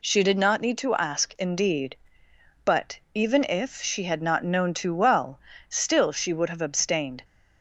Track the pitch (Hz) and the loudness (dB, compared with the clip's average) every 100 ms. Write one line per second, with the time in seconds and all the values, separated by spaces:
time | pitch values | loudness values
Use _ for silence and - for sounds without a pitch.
0 | - 208 196 196 196 214 233 240 262 - | 2 2 4 4 2 2 0 -2 -2 0
1 | 156 143 - - 185 175 202 147 135 - | 0 -2 -4 -4 -4 0 0 0 -4 -10
2 | - _ - - - _ - 160 - - | -20 _ -20 -20 -20 _ 2 2 0 -16
3 | _ 214 220 277 269 180 262 - - - | _ -2 2 2 2 -2 -4 -6 -6 -4
4 | 180 160 165 160 175 180 180 165 185 170 | -4 -2 0 0 0 0 0 -2 -4 2
5 | 240 196 127 135 - - - - - 311 | 4 4 0 -14 -20 -20 -10 -6 2 2
6 | - - - 160 170 170 156 - - 165 | 2 0 -4 0 -2 -2 -4 -2 0 -2
7 | 139 127 - _ _ _ | -4 -10 -18 _ _ _